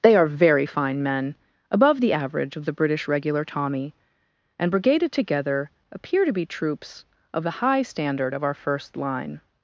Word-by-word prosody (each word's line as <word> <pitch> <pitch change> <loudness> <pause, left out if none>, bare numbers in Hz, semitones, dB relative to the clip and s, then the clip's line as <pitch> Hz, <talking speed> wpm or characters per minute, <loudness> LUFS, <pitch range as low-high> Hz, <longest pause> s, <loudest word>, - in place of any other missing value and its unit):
They 225 0 +9
are 170 -5 +7
very 150 -2 +5
fine 140 -1 -2
men,, 135 +1 -2 0.3
above 275 +6 +5
the 240 - +4
average 135 -2 -3
of 155 -2 -9
the 155 - -2
British 155 +1 0
Regular 150 +1 0
Tommy, 140 -1 -4 0.6
and 175 0 0
brigaded 270 - +3
together 145 - -1 0.2
appear 385 +2 0
to 290 - +1
be 180 -3 -2
troops 155 -3 -6 0.3
of 160 - -2
the 170 +5 -5
high 270 +2 +3
standard 140 - -3
of 140 +1 -5
our 145 0 0
first 140 -1 -5
line. 130 - -5
150 Hz, 175 wpm, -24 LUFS, 140-180 Hz, 0.6 s, They